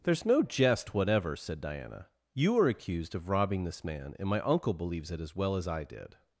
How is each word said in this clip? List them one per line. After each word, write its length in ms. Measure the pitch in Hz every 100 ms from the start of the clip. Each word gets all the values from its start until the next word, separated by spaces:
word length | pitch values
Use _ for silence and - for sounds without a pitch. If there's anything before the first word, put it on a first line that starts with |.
"There's 220 | - 165
no 160 | 220 277
jest 520 | 196 - 131 113 -
whatever," 420 | 101 95 107 85
said 260 | 71 - 78
Diana; 460 | 78 71 58 52 92 _ _
"you 240 | 127 170 240
are 100 | 156
accused 460 | 104 - 85 78
of 160 | 92 85
robbing 360 | 98 98 98
this 180 | 87 -
man, 320 | 85 76 69 -
and 100 | 98
my 120 | 104
uncle 320 | - 165 127
believes 380 | 85 87 85 78
it 80 | 82
as 160 | 78
well 200 | 92 98
as 120 | 95 87
I 160 | 80
did." 340 | 73 52 50 - _ _